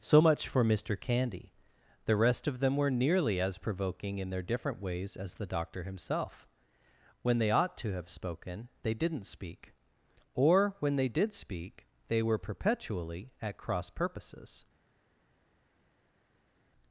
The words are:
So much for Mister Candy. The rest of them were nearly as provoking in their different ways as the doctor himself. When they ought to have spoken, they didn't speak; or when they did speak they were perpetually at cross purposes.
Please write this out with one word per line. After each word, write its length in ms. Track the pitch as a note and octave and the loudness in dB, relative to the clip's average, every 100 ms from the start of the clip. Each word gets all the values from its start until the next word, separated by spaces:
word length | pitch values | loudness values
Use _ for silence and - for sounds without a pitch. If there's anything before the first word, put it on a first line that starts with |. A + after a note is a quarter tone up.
So 160 | - D3+ | 8 8
much 300 | E3 D3+ - | 8 2 2
for 160 | C3+ | 2
Mister 320 | A2+ A2 - G2+ | 4 2 0 -4
Candy. 560 | - A#2+ B2+ F#2 - _ _ _ _ _ - | 0 0 0 -4 -12 _ _ _ _ _ 0
The 100 | G#2 | 4
rest 320 | A#2 B2 - | 4 4 -2
of 140 | B2+ | 0
them 160 | C3 C#3 | 0 2
were 120 | C#3+ | 2
nearly 480 | B2 C3 F#3 C#3 F#2 | 2 2 4 2 2
as 160 | F#2+ F#2 | 0 0
provoking 600 | - F#2 F#2+ - G2+ G2 | -4 0 -2 -2 -4 -4
in 120 | F#2 | -2
their 120 | F#2 | -4
different 400 | F2+ A#2+ D3 - | -2 -2 -2 -4
ways 360 | G2 F2+ G2 - | -4 -4 -4 -6
as 160 | G2 | -10
the 120 | - G2 | -8 -4
doctor 380 | F2 E2 F#2 | -4 -4 -6
himself. 640 | F2+ F#2+ - E3 C#3 - - _ _ _ _ _ _ _ | -8 -8 -4 -4 -4 -10 -20 _ _ _ _ _ _ _
When 160 | A#2+ A#2+ | 0 2
they 140 | A2 | 4
ought 240 | A#2 F#3 - | 2 2 -2
to 140 | A2 | -4
have 160 | F#2 E2+ | -4 -6
spoken, 640 | - F2+ E2+ - F2+ A#2+ _ | -8 -6 -6 -8 -10 -12 _
they 120 | A2+ | -4
didn't 320 | A2+ E3 D3 G2 | -2 -2 -4 -8
speak; 480 | - F2 - - _ _ _ _ _ _ | -8 -10 -12 -20 _ _ _ _ _ _
or 400 | - C#3+ F#3 G3+ - | 2 4 4 2 -2
when 160 | D3 C#3+ | -2 0
they 140 | C3 | 0
did 240 | B2+ G#3+ | 0 -2
speak 520 | - - F2 F2 - _ _ _ | -2 -6 -8 -8 -14 _ _ _
they 140 | A2+ | 0
were 160 | A2+ A2 | 2 0
perpetually 920 | - G2 G3+ A#3+ - G2 E2 E2+ B2 _ | -2 0 0 0 -4 -6 -4 -8 -10 _
at 160 | G#2+ - | -8 -8
cross 320 | - F#2 - | -4 -4 -4
purposes. 720 | - F3+ - - - - - - _ _ _ _ _ _ _ _ _ _ _ _ _ _ _ _ _ _ _ _ _ _ | -4 -4 -4 -10 -10 -14 -14 -16 _ _ _ _ _ _ _ _ _ _ _ _ _ _ _ _ _ _ _ _ _ _